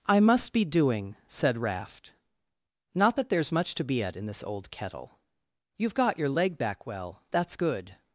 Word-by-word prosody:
"I 205 0 +6
must 230 +4 +6
be 225 -3 +4
doing," 125 - +2
said 140 -7 +1
Raft. 110 -6 -6 0.8
"Not 205 +7 +5
that 265 -3 -1
there's 170 -4 +1
much 170 +2 0
to 165 - -2
be 130 -5 0
at 90 -3 -5
in 100 - -8
this 105 0 -8
old 100 -2 -8
kettle. - - -10 0.6
You've 225 -1 -1
got 255 -2 +3
your 150 -4 0
leg 170 +4 +1
back, 110 -6 -3
well, 95 0 -9
that's 175 - 0
good. 95 - -3
150 Hz, 185 wpm, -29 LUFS, -, 0.8 s, I